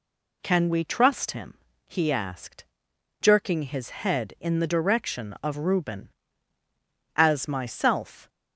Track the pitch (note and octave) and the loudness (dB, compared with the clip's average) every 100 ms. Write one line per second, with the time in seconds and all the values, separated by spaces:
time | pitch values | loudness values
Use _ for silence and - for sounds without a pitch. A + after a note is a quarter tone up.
0 | _ _ _ _ - F3+ E3+ E3 E3 - | _ _ _ _ 0 2 4 0 -2 4
1 | B3+ - - A#2 G2 - _ _ _ - | 4 4 -8 -8 -10 -16 _ _ _ -2
2 | D#3 B2 F#2+ F2+ - - - _ _ _ | 0 0 -2 -8 -16 -20 -20 _ _ _
3 | _ _ - G#3 - E3 C#3 C#3+ B2 - | _ _ 4 4 4 -2 -2 -6 -6 -4
4 | G#3 C#3+ G#2+ - E3+ E3 E3 E3+ E3 A#3 | 0 0 -2 -6 0 0 2 0 2 0
5 | - - G#2+ - D3+ D3 D#3+ F#3+ C#3 G2+ | -2 -8 -8 -6 -6 -2 0 0 -2 -10
6 | C3 _ _ _ _ _ _ _ _ _ | -12 _ _ _ _ _ _ _ _ _
7 | _ - D#3+ D3 - C#3 B2 - C4 D#3 | _ 2 4 4 -2 -4 -6 0 0 0
8 | G2+ - - _ _ | -6 -18 -20 _ _